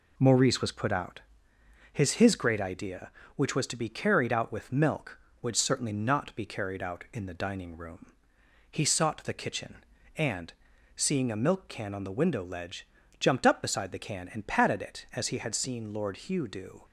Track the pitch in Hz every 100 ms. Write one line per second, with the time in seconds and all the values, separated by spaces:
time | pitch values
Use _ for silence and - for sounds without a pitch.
0 | _ _ 131 127 131 - 107 - 110 95
1 | 87 - - - _ _ - - - -
2 | 139 - 233 170 123 107 95 92 98 92
3 | - - - - 135 139 - 120 117 -
4 | 208 190 120 120 117 107 - 131 151 104
5 | - - _ _ 120 107 - 135 117 104
6 | 110 143 - - 107 - 95 95 92 87
7 | - 113 95 85 98 98 85 82 82 85
8 | - _ _ _ _ _ _ - 143 -
9 | 160 - - - 117 - - - - _
10 | - - 151 92 85 - _ - _ -
11 | - 143 127 107 135 190 - - 104 101
12 | 98 98 180 117 90 90 87 - - _
13 | _ _ 160 131 247 302 - - 98 95
14 | - 98 90 110 - - 233 101 98 -
15 | - - - 120 117 104 135 120 110 107
16 | 104 95 - 185 120 101 92 - -